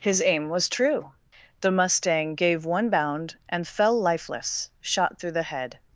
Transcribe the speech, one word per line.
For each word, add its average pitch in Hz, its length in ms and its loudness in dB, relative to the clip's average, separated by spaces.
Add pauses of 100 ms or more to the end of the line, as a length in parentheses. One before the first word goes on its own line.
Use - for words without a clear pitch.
His 190 220 2
aim 156 260 2
was 175 180 0
true; 247 440 0 (500)
the 190 80 2
mustang 180 640 2
gave 165 320 2
one 185 240 0
bound 156 460 0 (120)
and 175 200 -4
fell 214 260 2
lifeless, 170 760 -2 (100)
shot - 380 -2
through 170 140 -6
the 165 100 -2
head. 131 340 -6 (180)